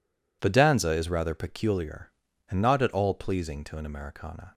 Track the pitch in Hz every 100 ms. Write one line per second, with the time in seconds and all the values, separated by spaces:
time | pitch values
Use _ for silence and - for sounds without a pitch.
0 | _ _ _ _ 98 104 151 127 82 80
1 | 82 85 82 78 - - 110 95 78 -
2 | - _ _ _ _ 92 113 139 123 95
3 | 101 95 - 95 80 73 73 78 76 71
4 | 71 - 80 82 -